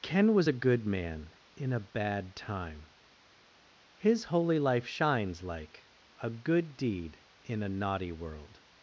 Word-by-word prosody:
Ken 200 +7 +5
was 185 -6 +6
a 155 - +6
good 125 -3 +3
man 80 -5 -4 0.2
in 130 -3 -3
a 120 - +1
bad 100 -2 -4
time. 85 -8 -8 1.1
His 220 +2 +4
holy 170 -2 +3
life 125 -4 +2
shines 110 - +1
like 80 -4 -10 0.3
"a 115 - -2
good 150 +6 0
deed 95 - -3 0.3
in 110 -3 -4
a 100 - -3
naughty 95 -2 -2
world." 80 -3 -12
105 Hz, 145 wpm, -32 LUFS, 90-140 Hz, 1.1 s, was